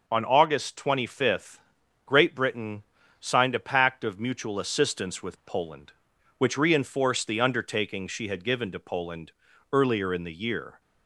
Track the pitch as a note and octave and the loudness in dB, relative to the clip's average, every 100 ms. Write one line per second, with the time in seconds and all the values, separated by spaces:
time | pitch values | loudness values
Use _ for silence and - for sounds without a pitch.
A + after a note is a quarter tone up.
0 | _ A2+ A2+ C3+ D#3+ C#3 - - C#3+ C3+ | _ -2 4 4 6 2 -4 -6 -2 0
1 | A2+ - B2+ F#2 - - _ _ _ _ | -2 0 0 0 -4 -20 _ _ _ _
2 | - C#3 F3 B2+ C3 A#2+ A2 G#2 _ _ | 4 4 4 2 -4 -2 -8 -10 _ _
3 | _ _ - B2+ B2+ A#2+ - C3+ C3 - | _ _ 0 4 4 0 0 4 4 2
4 | A2+ F#2+ A#2+ B2 A#2 G2+ F2+ - C#3+ - | -8 -4 -6 -6 -6 -6 -4 0 0 -2
5 | F#2+ - F#2 - - G2 E2 C#2+ C#2+ _ | -8 -8 -12 -14 -8 -8 -6 -12 -20 _
6 | _ _ _ _ B2+ C3 D#3+ D#3 B2+ C#3 | _ _ _ _ 0 2 2 2 0 0
7 | C3 A#2+ - A2 B2+ A#2+ - A2 G#2 G2+ | 0 0 -4 0 2 0 -4 -4 -4 -6
8 | F2+ - G#2+ F#2+ G2 B2+ G#2+ F2 - F2+ | -8 -8 -6 -6 -4 -2 -4 -8 -6 -6
9 | E2+ E2+ D#2 _ _ _ _ C#3 C3 A2 | -6 -10 -14 _ _ _ _ 2 4 2
10 | F#2+ F2+ F2 D#2+ A2+ F#2+ B1+ - _ _ | 0 -2 -4 -8 -6 -6 -8 -20 _ _